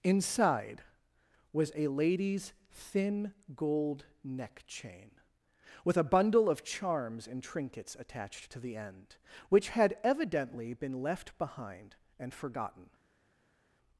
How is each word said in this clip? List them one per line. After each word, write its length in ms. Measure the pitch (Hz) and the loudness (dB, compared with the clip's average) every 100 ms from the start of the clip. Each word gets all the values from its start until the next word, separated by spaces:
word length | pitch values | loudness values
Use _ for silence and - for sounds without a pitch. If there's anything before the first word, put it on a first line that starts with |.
Inside 760 | 180 196 180 - 196 120 107 110 - _ _ _ _ _ _ | 4 2 2 2 4 4 -4 -14 -18 _ _ _ _ _ _
was 180 | 151 151 | 0 0
a 120 | 151 151 | 0 0
lady's 640 | 139 160 180 196 196 - - _ | 2 2 2 0 -2 -6 -16 _
thin 640 | - - 196 202 208 208 - - | -20 -4 -2 0 -2 -6 -10 -18
gold 500 | 131 151 151 147 143 - _ | -4 0 2 2 -2 -10 _
neck 400 | 135 131 117 - | -8 -8 -8 -12
chain, 540 | - - 113 90 104 _ _ _ _ _ - - | -16 -14 -14 -16 -20 _ _ _ _ _ -20 -4
with 100 | 175 | 2
a 80 | 175 | 2
bundle 460 | 151 185 214 226 214 | 6 6 6 6 6
of 140 | 147 | 2
charms 640 | - - 190 156 117 113 113 | -4 -6 -2 -2 -2 -10 -8
and 160 | 127 | -10
trinkets 520 | - 175 131 - 95 - | -6 -6 -6 -10 -14 -14
attached 520 | 120 123 98 - - | -12 -10 -10 -12 -14
to 80 | 127 | -12
the 160 | 123 | -10
end, 420 | 110 104 95 98 - - - - | -8 -10 -14 -20 -20 -20 -20 4
which 200 | 202 - | 4 6
had 280 | 233 202 196 | 4 4 4
evidently 720 | 233 277 262 160 127 123 117 | 2 2 0 0 -2 -8 -8
been 300 | 120 139 131 | -6 -6 -4
left 360 | 143 170 - - | -4 -4 -8 -8
behind 580 | 151 - 110 92 101 - _ - | -8 -6 -12 -12 -18 -20 _ -12
and 160 | 127 | -12
forgotten. 560 | - 143 120 107 - 90 _ _ _ _ _ _ _ _ _ _ | -8 -8 -6 -6 -8 -20 _ _ _ _ _ _ _ _ _ _